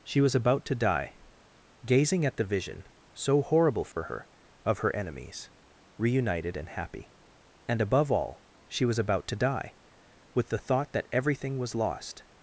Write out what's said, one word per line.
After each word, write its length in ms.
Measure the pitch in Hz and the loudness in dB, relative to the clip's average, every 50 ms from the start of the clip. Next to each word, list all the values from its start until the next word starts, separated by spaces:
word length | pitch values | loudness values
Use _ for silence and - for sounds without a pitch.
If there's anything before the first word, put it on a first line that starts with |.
| _ | _
She 180 | - - 139 | 0 2 4
was 140 | 139 135 127 | 4 4 4
about 300 | 127 113 120 131 131 - | 4 4 4 2 2 0
to 100 | - 131 | -4 -2
die 420 | 117 117 101 87 69 69 - - - - - - - - _ _ - _ - - _ - | 0 2 2 2 0 -2 -6 -12 -20 -20 -20 -20 -20 -20 _ _ -20 _ -20 -20 _ 0
gazing 400 | 117 127 131 151 143 190 180 156 | 2 4 4 4 4 2 0 0
at 140 | 135 - | -2 0
the 60 | - 113 | -2 -2
vision, 440 | 95 101 95 - - 50 87 - - - - - - | 0 0 -2 -2 -6 -12 -14 -16 -20 -20 -20 -20 -20
so 300 | - - - - 139 147 | -14 -6 0 2 2 2
horrible 420 | 143 - 156 165 165 156 117 98 78 | 4 4 4 4 4 4 2 0 -4
for 200 | - - 82 80 | -2 -4 -6 -6
her, 240 | - - 55 - - - - - - - - - | -4 -8 -10 -10 -14 -20 -20 -20 -20 -20 -4 -2
of 160 | 101 107 - | -2 0 2
her 160 | - 107 - | 0 -2 0
enemies 540 | 104 101 85 71 65 64 - - - - - - - - _ - - - - - | -2 -6 -6 -8 -10 -12 -14 -14 -16 -16 -18 -20 -20 -20 _ -20 -20 -20 -20 -6
reunited 600 | - 110 120 123 131 123 107 87 85 80 87 85 | 0 0 2 2 2 2 2 0 -2 -2 -4 -6
and 120 | 76 78 - | -6 -10 -8
happy. 440 | - - 85 - - - - - - - - - - - _ - _ - - | -8 -8 -8 -8 -10 -14 -16 -16 -20 -20 -20 -20 -20 -20 _ -20 _ -14 -6
And 140 | - 120 110 | -4 -2 0
above 300 | 113 101 123 139 151 139 | 0 2 2 2 4 2
all 320 | 120 87 71 55 - - - - _ - - | 2 0 0 -4 -8 -14 -20 -20 _ -20 -20
she 180 | - - - 131 | -12 -2 0 2
was 140 | 120 113 113 | 2 2 2
about 280 | 107 98 98 87 - - | 2 2 0 0 0 -4
to 60 | - | -4
die 400 | 104 123 135 139 95 - - - - - - - - - - - - - - - | -2 0 0 0 -2 -6 -8 -14 -20 -20 -20 -20 -20 -20 -20 -20 -20 -20 -2 -2
with 140 | 127 117 - | -2 0 0
the 100 | 117 104 | -4 -6
thought 340 | - - 131 131 143 - | 0 0 0 0 0 0
that 160 | - 107 - - | -4 -4 -4 0
everything 480 | - 127 131 147 143 - - 135 135 131 | -2 0 0 0 -2 -2 -4 -6 -4 -4
was 160 | 123 120 - | -4 -4 -2
lost. 480 | 113 110 95 73 - - - - - - - - - | 0 0 0 -2 -4 -10 -14 -16 -16 -20 -20 -20 -20